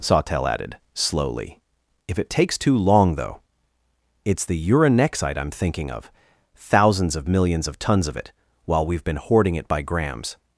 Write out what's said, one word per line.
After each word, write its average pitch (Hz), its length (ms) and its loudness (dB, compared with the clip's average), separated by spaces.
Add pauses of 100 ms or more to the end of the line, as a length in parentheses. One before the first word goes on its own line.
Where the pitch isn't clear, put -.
Sawtelle 76 460 0
added, 52 300 -6 (160)
slowly: 60 640 -6 (480)
"If - 120 -4
it - 100 -6
takes - 280 -2
too 139 200 2
long, 95 380 6
though... 60 240 -8 (840)
it's 98 200 -2
the 85 260 -4
uranexite 127 680 2
I'm 71 140 -6
thinking 80 400 -4
of. 55 200 -12 (460)
Thousands 98 580 2
of 76 120 -6
millions 87 400 0
of 71 120 -10
tons 95 280 0
of 71 100 -8
it, - 160 -12 (320)
while 80 220 0
we've 85 180 -4
been 78 120 -4
hoarding 98 380 2
it 78 140 -8
by 76 140 -2
grams. 71 540 -6 (200)